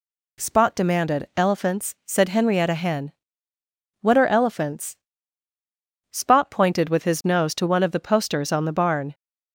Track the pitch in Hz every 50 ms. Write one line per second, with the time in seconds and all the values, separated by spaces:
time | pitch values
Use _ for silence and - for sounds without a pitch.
0 | _ _ _ _ _ _ _ - - - _ 220 226 220 _ - 190 175 175 175
1 | 170 160 151 143 - _ _ - 180 196 202 - - 185 180 202 - - - _
2 | _ - - 214 190 180 180 226 233 226 202 180 170 170 170 160 170 175 160 143
3 | 139 147 _ _ _ _ _ _ _ _ _ _ _ _ _ _ _ _ _ _
4 | - 214 240 269 262 - 202 226 254 233 - - 156 147 147 160 - - - _
5 | _ _ _ _ _ _ _ _ _ _ _ _ _ _ _ _ _ _ _ _
6 | _ _ - - - - 254 277 277 _ - - 196 180 175 - 165 160 160 165
7 | - 175 165 156 - 180 180 175 160 156 - - 185 170 180 180 190 180 175 175
8 | - - 220 220 - - - 147 143 - 160 151 156 160 156 180 175 175 160 147
9 | 139 143 151 _ _ _ _ _ _ _